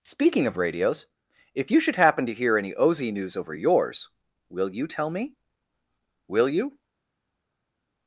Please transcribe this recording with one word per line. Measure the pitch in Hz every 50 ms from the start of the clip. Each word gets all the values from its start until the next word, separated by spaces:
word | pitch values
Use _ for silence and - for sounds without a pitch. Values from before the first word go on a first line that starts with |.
| _
Speaking | - - - 277 339 - 226 143
of | 110 90
radios, | 90 87 85 80 85 92 113 151 - - _ _ _ _ _ _ _ _ _ _
if | 135 131 -
you | 226 320
should | - - 233
happen | 185 175 156 - - 131
to | 120 110
hear | 110 123 120 110
any | 107 98 98 -
O | - 127 160
Z | 170 147 135 113
news | 104 101 95 92 -
over | 98 85 78
yours | 78 76 95 151 180 131 78 62 60 - - - _ _ _ _ _ _ _ _
will | 90 90 95 98
you | 92 110 143
tell | - - - 151 156
me? | 165 190 247 302 _ _ _ _ _ _ _ _ _ _ _ _ _ _ _ _ _ _ _ _
Will | 90 110 123 139
you? | 147 175 254 285 277 _ _ _ _ _ _ _ _ _ _ _ _ _ _ _ _ _ _ _ _ _ _ _ _ _ _